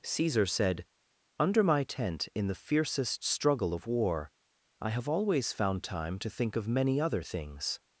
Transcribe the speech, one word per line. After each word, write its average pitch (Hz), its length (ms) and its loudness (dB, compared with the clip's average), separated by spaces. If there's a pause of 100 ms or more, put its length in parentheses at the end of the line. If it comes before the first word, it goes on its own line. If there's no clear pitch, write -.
Caesar 135 420 2
said: 92 400 0 (520)
"Under 202 260 4
my 151 200 4
tent 92 500 -4
in 101 140 0
the 95 80 0
fiercest - 680 -2
struggle 110 500 0
of 85 120 -6
war 98 460 0 (480)
I 107 120 -4
have 120 180 -4
always 170 440 0
found 95 300 0
time 85 360 -4
to 113 100 -6
think 113 260 -4
of 107 120 -2
many 131 340 2
other 143 200 0
things." 73 600 -6 (200)